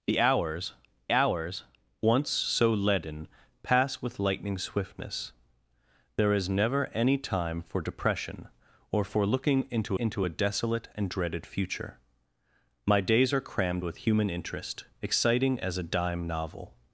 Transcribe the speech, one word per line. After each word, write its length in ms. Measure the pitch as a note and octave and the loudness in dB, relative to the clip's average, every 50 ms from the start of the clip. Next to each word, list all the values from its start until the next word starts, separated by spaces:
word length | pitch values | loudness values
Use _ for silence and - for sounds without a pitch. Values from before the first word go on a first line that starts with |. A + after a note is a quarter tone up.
| _ | _
The 120 | - A2 E2+ | 0 2 4
hours 540 | A#2 B2+ C3+ A2 F2 D#2+ D#2+ E2+ F2+ - - _ _ _ _ _ _ - | 4 4 4 4 2 0 -2 -4 -6 -10 -14 _ _ _ _ _ _ 0
hours, 520 | A2+ B2 C#3 B2+ F#2 E2+ D#2+ F2 F#2 - - _ _ _ _ _ _ _ | 2 2 4 2 2 0 -2 -6 -8 -10 -14 _ _ _ _ _ _ _
once 280 | - A2 A2+ C3 D3 - | 2 4 4 4 2 0
so 420 | - - - - - - A#2 A2+ | -4 -4 -4 -2 2 2 4 4
leaden, 560 | A2+ G#2 G2 G#2 G2+ F#2 D#2 D#2+ D2+ D#2 D#2 - _ - _ _ _ _ | 4 2 2 2 2 0 -2 -6 -8 -8 -10 -12 _ -20 _ _ _ _
pass 400 | - - B2+ B2+ C3+ C#3 - - | -2 2 2 2 2 0 -4 -6
with 160 | - A#2+ - - | -6 -6 -4 0
lightning 400 | G2 G2 G2 - - G2+ G2 F2+ | 0 0 0 0 -4 -4 -4 -4
swiftness; 720 | - - - G2+ F#2+ - - - - - - - - - - _ _ _ _ _ _ _ _ _ _ _ _ _ _ _ _ | -6 -2 -2 -2 -2 -2 -8 -10 -10 -8 -8 -10 -10 -12 -16 _ _ _ _ _ _ _ _ _ _ _ _ _ _ _ _
there 180 | - G#2+ G#2 G2+ | 2 4 4 4
is 160 | G2+ F#2 F#2 | 2 2 2
never 360 | G2 G2 G#2 A#2 C3 C#3 C#3 - | 2 2 2 2 2 -2 -2 -2
any 280 | - G#2+ A#2 B2+ C#3 | 0 2 2 4 2
time 460 | C3+ C3+ - G#2+ F#2 E2+ E2 E2 E2+ | 2 0 -2 -2 0 0 0 -2 -4
for 180 | E2 - - F#2 | -6 -4 -4 -2
depression, 680 | E2 - - - - A2+ G2+ - - - E2+ - - - _ _ _ _ _ _ _ _ | -2 -2 -6 0 0 0 0 0 -4 -10 -10 -12 -14 -16 _ _ _ _ _ _ _ _
or 140 | - G#2 G2+ | 0 0 0
for 220 | - - G#2+ G2+ | 0 0 0 2
looking 420 | G2+ A#2 C3 - D3 C#3 C3+ C3 - | 2 2 2 2 2 2 2 0 0
into 280 | B2 A2+ G2+ - G2 | -2 -2 -2 0 -2
into 280 | - B2 A2 - G#2 F#2+ | 0 0 -2 0 0 -2
a 40 | F2 | -2
desolate 600 | D#2+ - G2+ G2+ G2+ - - A2+ A2+ A#2 - - - | 0 0 -2 -2 0 -2 -2 0 -2 -2 -4 -8 -4
and 140 | G#2+ G2+ F#2 | -4 -4 -2
dreaded 380 | - F#2+ F2 E2+ E2 E2 - | 0 -2 -2 -2 -2 -6 -8
future; 520 | - - G2+ F#2+ - - - - - - _ _ _ _ _ _ _ _ _ _ _ _ _ _ _ _ _ _ | -6 -4 -4 -4 -2 -4 -8 -8 -10 -12 _ _ _ _ _ _ _ _ _ _ _ _ _ _ _ _ _ _
my 140 | G2+ G#2 G2+ | 4 4 4
days 320 | G2 G#2 A2 A#2 C3 B2 | 6 4 4 4 4 4
are 80 | C#3 C3+ | 2 -2
crammed 440 | - - - - F#2+ F2+ F2+ F2+ | -2 -2 -2 0 0 0 0 0
with 160 | F2 E2+ E2+ - | -2 -4 -6 -2
human 300 | - A2+ G#2+ G#2+ G#2+ G2 | 0 2 2 4 2 0
interest, 560 | E2+ F2 E2+ - - D#2+ - - - - - _ _ _ | -2 -4 -6 -6 -8 -8 -8 -10 -12 -14 -14 _ _ _
exciting 580 | - - - - - A#2+ A#2+ B2 C3 C3+ C3 - | -6 -4 -2 0 2 2 2 2 2 0 0 0
as 180 | - F#2 F2 F#2 | -2 -4 -2 -4
a 40 | |
dime 440 | F2 E2 - F2+ F2 F2+ F2 F2 E2+ | -4 -2 -2 0 0 0 -2 -2 -2
novel. 480 | E2 E2 D#2+ D#2+ D#2+ - - F2+ - - _ _ _ | -2 -2 -2 -4 -6 -8 -12 -14 -14 -16 _ _ _